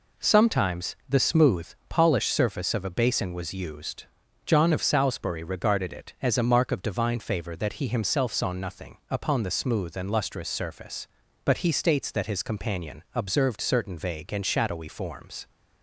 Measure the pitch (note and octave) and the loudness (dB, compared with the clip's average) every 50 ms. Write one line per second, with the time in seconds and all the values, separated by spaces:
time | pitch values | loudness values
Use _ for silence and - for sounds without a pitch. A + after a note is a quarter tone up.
0 | _ _ _ _ - - - G#3 A3+ A3+ - C3+ G#2 F#2 F2 F2 - - - _ | _ _ _ _ -2 4 6 6 6 6 4 2 2 2 0 -2 -6 -8 -12 _
1 | _ - B2+ C3 - - - D#3+ D#3 C3+ F#2+ E2+ E2+ - - _ _ _ - - | _ 0 2 2 2 4 6 6 6 6 6 2 -4 -10 -16 _ _ _ 2 4
2 | E3 E3+ C#3 A2 - - - - C3 A2+ - - F2+ - - G2+ F2 F#2+ F2 - | 4 6 4 4 0 0 2 2 2 0 0 -4 -4 -2 -2 -2 -4 -2 0 2
3 | A#2 B2 - - G#2 F2+ F2 F2 E2+ - - F#2+ F2+ D#2+ D2+ D2+ D#2+ - - - | 2 2 2 0 -2 -2 -4 -4 -6 -6 -4 -4 -6 -6 -6 -8 -10 -10 -12 -12
4 | - _ _ _ _ _ _ _ _ - E3 D3+ D#3+ E3+ E3 A2+ - - - C#3 | -18 _ _ _ _ _ _ _ _ 2 4 4 6 4 2 2 0 2 2 4
5 | C#3 C3+ - - - G2 E2+ D#2+ E2 E2 F#2 F2 - A2 G2+ G2 F#2+ F2 - - | 2 2 0 0 -4 -4 -4 -4 -4 -4 -4 0 2 2 2 2 0 -4 -6 -10
6 | - - - _ - B2+ G#2 B2+ A#2 A#2+ B2 B2 B2+ - A#2+ F#2+ - A2 F2+ A#2+ | -14 -16 -10 _ -2 0 2 2 2 4 4 4 4 2 -2 -2 -2 -4 0 0
7 | A#2 A#2 A#2+ A#2 - - G#2 F2 D#2+ E2+ E2+ E2 G#2+ G#2 - - C#3 A2 A#2 A#2 | 0 0 0 -2 -2 -2 -2 -2 -2 -6 -6 -4 -4 -4 -2 -2 -2 0 0 0
8 | G#2+ - - D3+ C3 A2+ - - A#2+ F#2+ F2+ F#2 F#2+ F2+ - - D#2+ - - _ | 0 0 0 0 0 0 -2 -2 -2 -2 -2 -2 -4 -6 -8 -10 -16 -16 -16 _
9 | _ _ C3+ - - - C#3+ B2+ G#2+ F#2 - - - C3 A#2+ G#2+ F2+ E2 - F#2+ | _ _ -6 -2 0 0 0 2 0 0 -2 -2 0 0 0 0 0 -2 -4 -4
10 | F#2 G2 G#2+ A2 G2+ - - F#2+ E2+ - - - F#2 E2 - - D#2 - - - | -4 0 0 0 0 -2 -8 -8 -8 -6 -4 -4 -4 -6 -6 -10 -14 -12 -12 -12
11 | - _ _ _ _ _ _ _ _ - D3+ - - F3 D3+ - - F3+ D#3 C#3 | -12 _ _ _ _ _ _ _ _ 0 0 2 2 0 0 2 2 2 2 2
12 | - - - G#2+ F#2+ - G#2 - - - A2 G2 - G#2+ G2+ F2+ E2+ D2 - D2 | 0 -2 -4 -2 -2 -2 -4 -4 -2 -4 -4 -2 -2 -2 -2 -2 -4 -8 -12 -14
13 | - _ _ A#2+ G#2 F#2+ - D3 C3+ C3 A2+ - - - C3 B2 G2+ G#2 F#2 D#2+ | -18 _ _ -6 -4 0 2 2 2 2 0 -2 -2 0 0 0 0 -2 -6 -4
14 | - F2+ E2 D#2 D#2+ - G#2 G2 G2 - - C#3 A#2 G#2+ F2 E2 D#2+ D2+ - - | -2 -4 -4 -4 -6 -4 -4 -4 -2 -2 0 0 0 0 -2 -6 -6 -10 -6 -6
15 | G2 E2+ - - - - - - - _ _ _ _ _ _ _ | -6 -6 -6 -10 -14 -14 -14 -14 -14 _ _ _ _ _ _ _